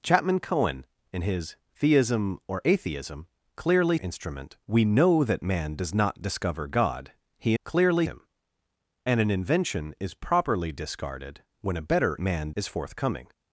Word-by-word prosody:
Chapman 185 +1 +4
Cohen, 105 - -1 0.3
in 90 - -4
his 90 -3 -3 0.2
"Theism 120 - +3
or 95 0 -5
Atheism," 80 - -1 0.3
clearly 170 0 +3
instrument: 70 - -8
"We 115 +1 +4
know 155 +9 +6
that 115 -9 0
man 85 -5 -2
does 90 +2 -4
not 105 -1 +1
discover 85 -6 -3
God, 65 -1 -1 0.3
he 115 - +1
clearly 170 -1 +3
him, - - -6 0.8
and 125 -2 +3
an 105 -1 +3
invention 100 - 0
is 95 -3 -6
properly 135 - 0
discarded 70 -1 -8 0.2
when 95 -3 -2
a 80 - -5
better 75 - +1
man 85 -5 -2
is - - -3
forthcoming. - - -5
95 Hz, 140 wpm, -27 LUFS, -, 0.8 s, know